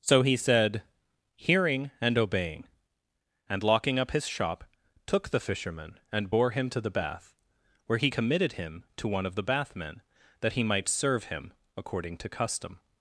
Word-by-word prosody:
So 135 -2 +7
he 130 -1 +5
said 115 -4 +4 0.5
"Hearing 160 -6 +3
and 120 0 +3
obeying," 95 -7 0 0.8
and 100 +1 -3
locking 110 +5 +4
up 130 - -1
his 150 -2 0
shop, - - -3 0.4
took - - 0
the - - +1
Fisherman 80 +2 -7
and 105 -3 -2
bore 120 +4 +4
him 130 -1 -1
to 125 -1 -2
the 110 -1 -4
bath, - - -5 0.5
where 115 +1 +1
he 140 -2 +4
committed 145 +9 +1
him 85 -1 -10
to - - -4
one 95 -3 -1
of 95 0 -5
the 105 - -2
bathmen, 110 - -3 0.4
that 110 - +1
he 125 - +1
might 100 -3 +1
serve 135 -6 +2
him, - - -9 0.2
according 85 -2 -7
to - - -9
custom. - - -4
115 Hz, 170 wpm, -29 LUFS, 95-130 Hz, 0.8 s, So